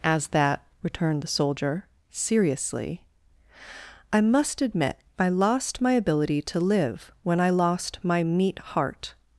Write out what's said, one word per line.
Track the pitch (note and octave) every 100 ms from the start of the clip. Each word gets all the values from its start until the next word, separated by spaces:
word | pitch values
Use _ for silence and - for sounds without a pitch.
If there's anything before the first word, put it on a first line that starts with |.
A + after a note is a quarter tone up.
"As | D#3+ D#3+ -
that," | D#3 C#3+ C#3+ _ _
returned | E3+ - D#3+ D3+
the | D3+
Soldier, | - C#3+ C#3+ C#3+ E3 - _ _
seriously, | - - A3 F3 C3 - B2 - E3+ _ _ _ _ _ - - - - - _
"I | G#3+
must | G#3+ C4+ D4 -
admit | C4 F3+ C3+ - _ -
I | F#3
lost | F3+ G3 C4 - -
my | B3+
ability | B3+ F#3+ D3+ D3+ D3
to | - F3
live | F3+ G#3 C3+ F#2 - _
when | F3 E3+
I | F3+
lost | F3+ F3 F3+ - -
my | F3+ E3+
meat | E3 F3 F#3+ -
heart. | - E3+ C3+ - - - _